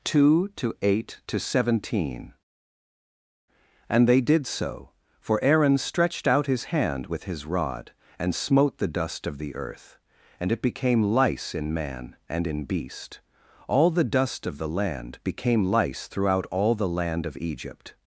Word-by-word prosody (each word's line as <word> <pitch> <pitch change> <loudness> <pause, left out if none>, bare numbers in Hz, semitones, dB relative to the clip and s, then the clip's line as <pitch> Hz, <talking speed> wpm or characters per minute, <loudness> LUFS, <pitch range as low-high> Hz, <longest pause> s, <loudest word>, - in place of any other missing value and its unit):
Two 155 +4 +5
to 115 -3 -3
eight 100 +2 0
to - - -2
seventeen 110 - -1 1.5
And 120 +1 +5
they 125 +1 +7
did 145 +2 +3
so; - - -5 0.3
for 110 -1 0
Aaron 145 -1 +6
stretched 170 +5 0
out 140 +3 +4
his 130 -3 0
hand 70 - -1
with - - -6
his 80 -6 -6
rod, 75 -6 -3 0.3
and 90 +1 -1
smote 140 - +3
the - - 0
dust - - -4
of 70 - -5
the 70 -3 -8
earth, - - -10 0.4
and 90 +3 -2
it 115 0 -1
became 125 -2 +2
lice 115 +6 +1
in 75 +1 -4
man, 70 -6 -6
and 85 +2 -2
in 75 -2 -4
beast; - - -6 0.5
all 160 +7 +5
the 170 0 +3
dust 130 -3 -1
of - - -5
the 80 +1 -4
land 75 -9 -4
became 115 -6 +1
lice - - 0
throughout 95 -2 0
all 100 +5 +2
the 105 -4 -1
land 85 -1 -2
of 75 - -9
Egypt. 80 -2 -8
105 Hz, 160 wpm, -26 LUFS, 80-130 Hz, 1.5 s, they